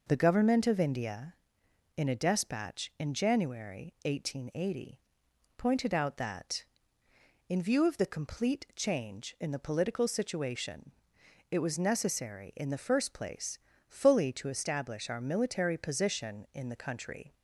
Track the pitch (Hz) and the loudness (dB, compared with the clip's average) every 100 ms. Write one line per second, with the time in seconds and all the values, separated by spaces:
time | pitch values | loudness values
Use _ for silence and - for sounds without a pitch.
0 | - 143 165 190 214 233 233 196 156 123 | 0 6 6 8 6 6 4 2 2 0
1 | 113 104 151 _ _ _ _ _ _ - | -4 -6 -12 _ _ _ _ _ _ -2
2 | 143 123 160 214 - 113 104 - - _ | 0 2 2 2 0 -6 -8 -8 -12 _
3 | 147 139 208 233 151 120 107 95 165 _ | -4 0 2 4 2 -4 -10 -12 -14 _
4 | 151 143 - 135 123 139 190 147 - - | -2 -2 -4 -6 -8 -4 -4 -4 -8 -16
5 | _ _ _ _ _ - 240 262 233 175 | _ _ _ _ _ -2 2 2 2 2
6 | 143 - 117 92 - - - _ _ _ | 0 -2 -4 -4 -6 -8 -8 _ _ _
7 | _ _ _ _ _ 180 180 262 330 - | _ _ _ _ _ 0 2 4 4 2
8 | 185 - 143 - 240 277 - - 220 151 | 0 0 -8 -2 0 0 -6 -6 -2 -2
9 | 110 101 - - 160 139 - 156 185 - | -4 -10 -14 -6 -4 -4 -2 0 0 2
10 | 240 - 196 165 131 123 - 80 - _ | 0 0 -4 -4 -4 -4 -8 -10 -18 _
11 | _ _ - - _ 175 160 156 180 170 | _ _ -20 -20 _ 0 0 2 2 2
12 | 196 - 117 101 98 - 143 139 - 269 | 0 -2 -6 -8 -12 -6 -4 -4 2 2
13 | - - 95 - - - _ _ _ - | 2 -6 -10 -6 -10 -10 _ _ _ 4
14 | 269 269 139 - 143 131 - 147 120 107 | 6 6 2 -2 -6 -4 -2 -2 -2 -8
15 | - 120 127 185 247 - 175 165 - 139 | -6 -6 -2 0 0 2 0 0 -4 0
16 | 202 - 110 104 - - 127 120 - 120 | 0 0 -6 -10 -12 -8 -8 -6 -8 -8
17 | - - - _ | -10 -12 -14 _